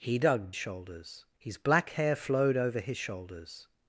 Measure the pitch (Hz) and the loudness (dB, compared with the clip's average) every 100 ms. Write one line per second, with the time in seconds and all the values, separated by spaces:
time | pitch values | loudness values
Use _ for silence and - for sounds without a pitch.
0 | - 120 151 123 95 - - 92 90 85 | 0 4 4 4 -2 -8 -8 -8 -10 -14
1 | 82 - _ _ 113 98 139 160 - - | -14 -18 _ _ -12 -2 4 4 4 0
2 | 151 143 - 135 139 127 123 117 101 123 | 0 0 0 4 4 4 2 -2 -4 -6
3 | - 95 92 87 82 - - _ | -6 -8 -10 -12 -14 -18 -20 _